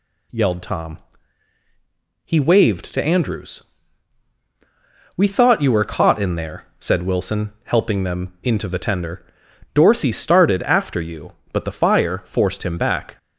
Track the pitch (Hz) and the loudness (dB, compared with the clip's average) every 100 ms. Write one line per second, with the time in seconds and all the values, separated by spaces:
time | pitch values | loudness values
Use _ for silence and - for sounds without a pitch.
0 | _ _ _ 113 101 87 - 87 82 80 | _ _ _ 0 0 0 -6 -6 -6 -12
1 | _ _ _ _ _ _ _ _ _ _ | _ _ _ _ _ _ _ _ _ _
2 | _ _ _ 160 139 196 143 90 - - | _ _ _ 0 4 4 4 2 -6 -4
3 | 151 180 139 80 - - _ _ _ _ | 0 0 -2 -6 -10 -18 _ _ _ _
4 | _ _ _ _ _ _ _ _ _ _ | _ _ _ _ _ _ _ _ _ _
5 | _ - 196 - 247 226 139 110 104 - | _ -2 0 4 4 4 2 2 0 2
6 | 185 120 95 85 80 78 _ _ - 92 | 2 2 0 -2 -6 -10 _ _ -2 0
7 | 90 92 - 107 107 _ - 117 - 101 | 2 -2 -2 -4 -4 _ 0 0 0 -2
8 | 92 90 90 _ 123 110 95 90 - 92 | -2 -4 -6 _ -2 -2 -2 -4 -4 -4
9 | 82 85 _ _ _ _ - - 175 233 | -6 -10 _ _ _ _ -4 4 4 4
10 | 135 104 - 180 160 92 127 170 - - | 0 -2 2 4 4 2 0 -2 -2 -8
11 | 82 80 82 _ _ 101 - - 175 208 | -6 -10 -14 _ _ -6 -6 -2 0 2
12 | 85 92 - - 101 - 92 87 127 85 | 0 -4 -6 0 0 -2 -6 -4 -2 -4
13 | - - _ | -8 -20 _